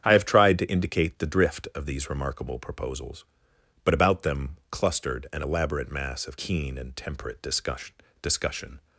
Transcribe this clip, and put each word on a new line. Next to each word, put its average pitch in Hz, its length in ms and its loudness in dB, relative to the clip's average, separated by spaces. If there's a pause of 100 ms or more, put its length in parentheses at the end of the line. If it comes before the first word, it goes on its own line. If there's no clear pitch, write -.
I 107 100 8
have 101 120 8
tried 101 320 8
to 98 80 0
indicate 90 540 0
the 80 80 -2
drift 85 480 2
of 69 100 -6
these 67 240 -4
remarkable 67 480 -4
proposals, 64 680 -8 (640)
but 87 80 6
about 90 300 4
them 69 340 -2 (140)
clustered 62 600 -2
an 73 120 -6
elaborate 73 500 -2
mass 69 340 -6
of 65 140 -14
keen 73 420 -4
and 64 200 -10
temperate - 440 -10
discussion - 540 -6 (260)
discussion. - 580 -4 (200)